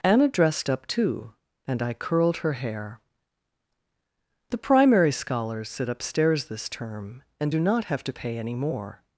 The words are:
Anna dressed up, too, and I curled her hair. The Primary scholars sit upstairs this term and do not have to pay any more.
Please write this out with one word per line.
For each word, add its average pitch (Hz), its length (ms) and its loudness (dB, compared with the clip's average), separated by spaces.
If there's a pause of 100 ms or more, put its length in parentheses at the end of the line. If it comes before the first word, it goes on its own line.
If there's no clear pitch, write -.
Anna 233 240 6
dressed 160 420 2
up, 131 180 -2
too, 117 460 -2 (340)
and 123 140 -2
I 120 120 -2
curled 165 440 0
her 156 160 -2
hair. 110 460 -6 (1500)
The 240 80 -2
Primary 254 540 6
scholars 113 580 -4
sit - 180 -4
upstairs 156 580 0
this - 220 -10
term 110 560 -10 (160)
and 147 140 0
do 160 100 0
not 214 240 2
have 143 200 -4
to 135 80 -4
pay 117 260 -6
any 113 160 -6
more. 120 480 -6 (140)